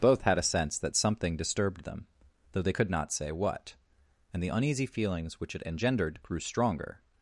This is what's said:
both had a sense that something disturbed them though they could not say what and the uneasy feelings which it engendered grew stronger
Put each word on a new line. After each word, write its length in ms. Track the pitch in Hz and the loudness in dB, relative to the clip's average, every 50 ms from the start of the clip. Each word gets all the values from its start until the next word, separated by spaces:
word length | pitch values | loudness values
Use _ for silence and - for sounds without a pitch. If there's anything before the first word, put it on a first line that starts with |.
both 220 | - 127 - 92 - | 8 6 6 6 6
had 140 | 101 92 85 | 4 4 4
a 40 | - | 2
sense 360 | - - 87 80 76 - - | 2 2 2 0 0 -2 -4
that 160 | - 76 - | -4 -2 0
something 420 | - - 107 107 - - 85 82 | 2 2 2 2 2 0 -2 -2
disturbed 480 | 78 82 - - - 101 98 90 - - | -2 -4 -2 0 0 0 0 0 -4 -10
them 220 | - - - - _ _ _ - - _ _ _ - | -10 -10 -10 -12 _ _ _ -20 -20 _ _ _ -4
though 100 | - 95 | -4 0
they 100 | 87 95 | 0 0
could 200 | 92 - 113 90 | 2 2 2 2
not 220 | 90 80 76 - | 2 -2 0 -2
say 200 | - - 76 73 | -4 -6 -4 -6
what 440 | 78 85 101 95 - - _ - - _ _ _ _ _ _ _ _ _ _ _ | -4 -2 -2 -2 -2 -4 _ -16 -20 _ _ _ _ _ _ _ _ _ _ _
and 100 | - 87 | -4 -4
the 60 | 85 | -2
uneasy 380 | 90 67 113 131 147 143 127 135 | 0 0 0 0 0 0 -2 -4
feelings 540 | 123 - 117 107 101 90 82 82 - - _ | -4 -2 -2 0 0 0 -2 -4 -8 -8 _
which 160 | - - - | -10 -10 -8
it 80 | 87 - | -10 -8
engendered 560 | - 85 80 113 123 131 107 87 78 73 - | -6 -4 0 0 2 2 2 0 -2 -2 -8
grew 180 | - - 87 78 | -8 -6 -6 -6
stronger 600 | - - - 117 120 117 - - - 50 - - _ _ _ _ | -6 -4 0 0 0 2 0 -2 -6 -10 -12 -18 _ _ _ _